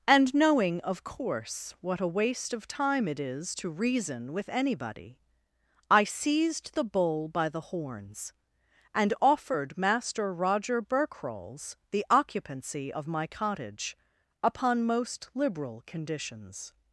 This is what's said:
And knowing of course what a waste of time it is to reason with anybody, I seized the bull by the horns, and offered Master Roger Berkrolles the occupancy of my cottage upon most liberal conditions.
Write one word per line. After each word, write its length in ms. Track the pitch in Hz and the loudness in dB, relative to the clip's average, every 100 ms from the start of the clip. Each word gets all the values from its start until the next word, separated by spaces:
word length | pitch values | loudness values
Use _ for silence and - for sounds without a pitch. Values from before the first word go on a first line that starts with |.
| - | 8
And 260 | 277 262 | 8 8
knowing 480 | 285 311 285 185 170 | 6 6 6 2 0
of 220 | - 185 | -4 -6
course 720 | - - 240 120 110 - - - | -8 -6 -4 -4 -4 -12 -12 -10
what 200 | 180 180 | -4 -2
a 60 | 180 | 0
waste 460 | 180 226 247 - | 0 0 -2 -6
of 140 | 233 - | -6 -8
time 400 | - 277 277 190 | -2 0 2 0
it 120 | 143 | -2
is 360 | 139 135 170 | -4 -6 -8
to 140 | - 180 | -6 -6
reason 640 | 156 240 254 180 120 120 | -2 0 0 -2 -6 -6
with 160 | 175 - | -6 -4
anybody, 720 | 240 269 160 120 107 95 127 _ _ _ _ _ _ _ | -2 0 -2 -4 -8 -16 -20 _ _ _ _ _ _ _
I 140 | 208 | 6
seized 720 | 208 - 294 294 330 311 - | 6 -2 0 2 2 0 -4
the 100 | - | -4
bull 440 | 233 196 175 156 160 | 0 2 2 2 -2
by 220 | 170 160 | 0 0
the 120 | 156 | -2
horns, 720 | - 180 143 110 98 107 - _ _ _ _ _ _ | -6 -6 -6 -8 -12 -12 -14 _ _ _ _ _ _
and 200 | 214 208 - | 0 2 6
offered 580 | 247 294 - 262 139 - | 6 4 0 -4 -2 0
Master 560 | 190 226 - - 202 | 2 2 -2 -2 -2
Roger 480 | 170 185 208 208 240 | 0 2 2 0 -2
Berkrolles 920 | 214 262 302 - 135 107 90 131 - - _ | 0 0 0 -4 -8 -8 -12 -14 -14 -16 _
the 160 | 202 - | -4 4
occupancy 840 | 254 - 202 - 135 - 147 135 | 4 4 -6 -6 -10 -8 -8 -6
of 160 | - 147 | -6 -4
my 200 | 160 156 | -4 -4
cottage 720 | - 214 185 110 104 - - _ _ _ _ | -4 -4 -4 -8 -8 -10 -10 _ _ _ _
upon 420 | 226 - 254 240 | -2 2 2 2
most 440 | 233 233 240 - - | 2 0 -2 -8 -10
liberal 480 | 247 285 160 135 113 | -2 -2 0 -8 -8
conditions. 880 | - 170 156 151 - 113 98 - - _ _ | -10 -8 -6 -6 -6 -12 -14 -14 -16 _ _